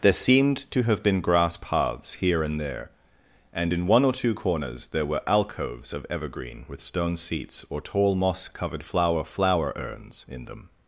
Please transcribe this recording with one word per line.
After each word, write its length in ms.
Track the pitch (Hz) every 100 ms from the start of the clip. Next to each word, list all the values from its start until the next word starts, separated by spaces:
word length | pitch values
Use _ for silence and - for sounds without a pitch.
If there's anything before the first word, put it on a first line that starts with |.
There 120 | 101
seemed 560 | 92 - 131 139 139 -
to 100 | 131
have 200 | 117 104
been 180 | 104 95
grass 360 | 87 87 85 -
paths 560 | - 80 65 60 -
here 280 | - 90 85
and 180 | 78 76
there, 300 | 73 58 58 _ _ _ _ _ _
and 180 | 95 85
in 160 | 87 90
one 200 | 117 135
or 80 |
two 200 | 123 120
corners 540 | 104 98 82 67 60 -
there 160 | 80
were 240 | 73 76 -
alcoves 640 | 104 101 - 65 62 -
of 140 | 76 -
evergreen 560 | 82 73 67 62 57 62
with 120 | 71
stone 360 | - 87 85 87
seats 480 | - 80 - - -
or 120 | 76
tall 340 | - 101 101
moss 320 | 95 95 92 -
covered 380 | - 87 78
flower 400 | - 90 87 82
flower 480 | 76 - 92 90 71
urns 500 | - 62 53 53 - -
in 160 | 64
them. 240 | 58 53 82 _